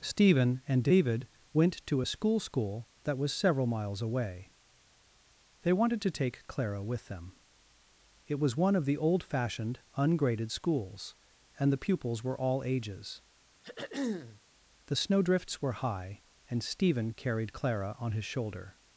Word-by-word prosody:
Stephen 130 - +5
and 130 -3 +3
David 125 -8 +4 0.3
went 165 +3 +3
to 140 -4 +1
a 130 - 0
school 220 - +1
school 115 - -4 0.2
that 145 -2 -1
was 140 +1 0
several 155 -11 +3
miles 105 -3 -3
away. 110 -6 -3 1.1
They 175 - +4
wanted 230 +3 +3
to 195 - +2
take 130 -6 -4
Clara 105 -7 -3
with 115 +3 -5
them. 95 -1 -11 0.9
It 145 -1 -3
was 145 -5 +2
one 190 +4 +4
of 170 - +1
the 140 +1 +2
old 160 +3 +2
fashioned, 120 -2 -3 0.2
ungraded 140 -7 +2
schools, 135 - -3 0.4
and 140 0 +4
the 135 - -2
pupils 120 - -1
were 130 +1 -3
all 130 +1 0
ages. 120 -7 -5 1.6
The 145 - -1
snowdrifts 185 +2 +2
were 130 -4 -3
high, 100 -5 -5 0.3
and 120 -2 -2
Stephen 120 - +1
carried 110 -2 -3
Clara 105 -6 -2
on 120 -3 -3
his 110 -1 -3
shoulder. 110 -2 -6
130 Hz, 145 wpm, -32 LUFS, 115-155 Hz, 1.6 s, Stephen